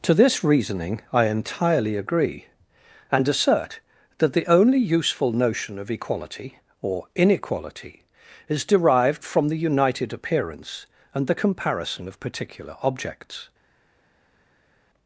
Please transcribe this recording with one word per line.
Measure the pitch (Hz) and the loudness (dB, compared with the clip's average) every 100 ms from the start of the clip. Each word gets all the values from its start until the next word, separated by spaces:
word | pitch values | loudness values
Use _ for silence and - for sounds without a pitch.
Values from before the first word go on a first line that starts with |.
To | - | 4
this | 160 254 - | 6 6 4
reasoning, | 156 147 104 95 85 110 - | 2 2 2 -4 -4 -6 -2
I | 120 | 2
entirely | 110 107 - - 170 156 110 104 | 2 0 -4 -2 0 2 0 -4
agree; | 101 170 135 71 - _ _ _ _ - _ | -2 -2 -2 -4 -16 _ _ _ _ -20 _
and | 139 135 | 0 2
assert, | - - 196 78 - _ _ _ _ | 0 2 2 0 -14 _ _ _ _
that | 156 | 0
the | 170 165 | 0 4
only | 175 226 269 | 6 6 4
useful | 202 165 - - 131 | 2 0 0 -2 -2
notion | 117 123 107 - 101 | 2 0 0 -8 -10
of | 101 | -8
equality, | 113 - 101 78 - 123 _ _ _ | -8 -4 -6 -6 -12 -14 _ _ _
or | 101 92 - - | -6 -6 -6 2
inequality, | 185 175 - 92 78 - - - _ _ - - _ | 2 2 -2 -6 -6 -14 -18 -20 _ _ -20 -20 _
is | 151 | -6
derived | - 196 165 127 127 151 | 2 4 6 4 4 0
from | - 170 147 | -2 0 0
the | 160 | -2
united | 160 139 135 123 113 | 0 2 2 0 -6
appearance | 117 - 156 87 73 - - - _ _ | -8 -2 -2 -2 -8 -14 -16 -18 _ _
and | 139 139 | -4 -2
the | |
comparison | 170 208 95 156 101 82 - 92 | 0 0 0 -4 -4 -6 -8 -12
of | - | -10
particular | 123 - - - 73 - | -10 -8 -10 -12 -16 -4
objects. | 135 127 - - - - - _ _ _ _ _ _ _ _ _ _ _ _ _ _ _ | -4 -4 -10 -12 -18 -18 -18 _ _ _ _ _ _ _ _ _ _ _ _ _ _ _